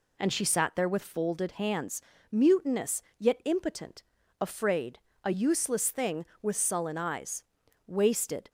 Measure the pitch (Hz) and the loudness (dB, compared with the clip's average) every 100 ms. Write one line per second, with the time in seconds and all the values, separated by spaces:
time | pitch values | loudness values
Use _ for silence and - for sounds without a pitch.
0 | _ _ 196 - 202 170 160 - 180 196 | _ _ -2 0 0 2 0 0 0 -2
1 | - 165 165 170 185 - 208 190 104 - | -4 -4 -2 -2 -6 -4 -4 -4 -6 -10
2 | _ _ _ 214 285 381 277 233 - - | _ _ _ 4 6 6 2 -4 -4 -8
3 | _ _ 220 240 - 359 320 - - - | _ _ 2 2 0 0 -2 -8 -14 -16
4 | _ _ _ _ 190 - 214 175 123 - | _ _ _ _ -6 -2 0 0 -2 -12
5 | _ _ 196 185 254 330 - 233 - - | _ _ -2 0 2 2 0 -2 -2 -2
6 | 240 160 170 _ 214 196 - 180 165 160 | -2 -2 -8 _ -4 -2 -2 -2 -4 -4
7 | 170 135 67 - _ _ _ _ - 185 | -4 -6 -8 -12 _ _ _ _ -6 4
8 | 214 233 - 143 - | 4 4 -2 -6 -6